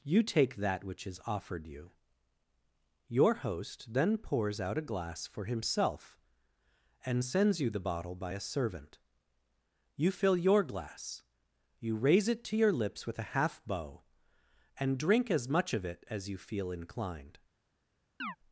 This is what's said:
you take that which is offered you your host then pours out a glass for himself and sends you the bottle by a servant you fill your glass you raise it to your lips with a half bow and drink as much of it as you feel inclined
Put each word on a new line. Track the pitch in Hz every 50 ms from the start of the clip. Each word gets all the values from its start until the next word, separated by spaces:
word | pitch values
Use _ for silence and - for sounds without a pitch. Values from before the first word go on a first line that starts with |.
| _
you | 139 160 220 220
take | - - 160 135 127 -
that | 104 101 98 95 95 101
which | 95 90 - -
is | 98 90 - -
offered | - 107 98 - - 95 85 78
you | 80 71 71 80 - _ _ _ _ _ _ _ _ _ _ _ _ _ _ _ _ _ _ _ _ _ _ _
your | _ 120 120 151 214 226
host | - - 113 90 82 101 - - - - 113 113
then | 127 156 202 220
pours | 208 - - 151 123 107 104 104 107
out | 95 92 110
a | 151 156
glass | 135 113 92 85 85 85 - -
for | - - 113 95
himself | 101 123 113 107 - - 208 190 117 76 - - - - _ _ _ _ _ _ _ _ _ _ _ _ _ _ _ _ _ -
and | 127 120 123 127
sends | 127 - 185 208 208 190 160
you | 147 113
the | 104 101
bottle | 87 95 85 85 82 87 92
by | 90 92 87
a | 90 101
servant | - - - 143 131 110 90 78 71 - - _ _ _ _ _ _ _ _ _ _ _ _ _ _ _ _ _ _ _ _
you | - 147 190
fill | 190 - - 196 185
your | 180 170 190 202 214 180
glass | 131 104 90 76 73 - - - - - - _ _ _ _ _ _ _ _ _ _ _ _
you | 117 113 110
raise | 110 117 139 170 214 190 214
it | 233 233 -
to | - 214
your | 220 220 214
lips | 180 123 107 101 - - -
with | 117 110 -
a | 107 - -
half | 135 143 165 - - _
bow | - 98 87 80 71 71 - _ _ _ _ _ _ _ _ _ _ _ _ _ _ _
and | - 135 135 135
drink | 131 151 165 208 247 247 247
as | 185 139 120 127
much | 143 170 185 - -
of | 107 90
it | 87 87 - - -
as | 110 104 92 101
you | 98
feel | 92 - - 110 98 95 90
inclined | 90 85 82 - - 123 110 92 85 76 69 73 - - _ _ _ _ _ _ _ _ _ _ _ _ _ _ _ _ - 1077 960 _ _ _